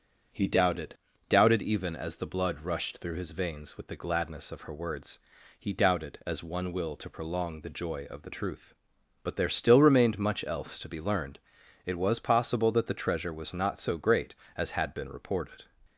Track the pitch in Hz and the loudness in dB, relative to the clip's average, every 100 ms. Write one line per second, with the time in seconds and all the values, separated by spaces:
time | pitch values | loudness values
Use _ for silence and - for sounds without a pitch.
0 | _ _ _ - 95 92 90 82 78 - | _ _ _ -2 2 4 4 0 -8 -14
1 | _ _ _ 98 110 113 90 107 87 73 | _ _ _ 6 8 6 2 -2 -2 -4
2 | 80 - 82 92 92 78 80 82 - - | -6 -6 -6 -2 -2 -2 -4 -4 -4 -6
3 | 87 85 85 80 87 76 76 - - 87 | -6 -4 -6 -4 -6 -4 -10 -10 -12 -8
4 | 85 85 82 78 - - - 76 85 73 | -2 -2 -2 -8 -10 -10 -10 -8 -6 -6
5 | - - _ _ - _ 104 92 98 87 | -8 -12 _ _ -20 _ -8 2 4 4
6 | 76 - - 80 82 87 92 87 82 73 | -4 -10 -6 -4 -4 -4 -2 -2 -4 -6
7 | 87 - 80 87 87 80 80 73 85 76 | -10 -8 -4 -2 -2 -6 -10 -6 -6 -6
8 | 71 76 - - 98 73 - _ _ _ | -8 -12 -12 -6 -6 -6 -16 _ _ _
9 | _ _ - - 87 - - 127 151 135 | _ _ -6 -2 0 2 8 8 8 6
10 | 120 101 104 101 - 78 - - - 80 | 4 2 -2 -2 -4 -6 -6 -8 -8 -6
11 | 87 101 71 69 _ _ _ _ - 87 | -2 -2 -4 -12 _ _ _ _ -6 0
12 | 95 113 - 117 120 117 113 113 - - | 0 0 2 2 2 2 4 2 0 -4
13 | - 85 87 78 78 90 98 - - 82 | -2 -2 -4 -6 -6 -2 -2 0 -2 0
14 | 107 107 - - - - 85 - 78 - | 2 2 0 -14 -14 -4 -4 -2 -4 -4
15 | 67 65 - 95 - - - _ _ | -10 -12 -4 -4 -4 -12 -20 _ _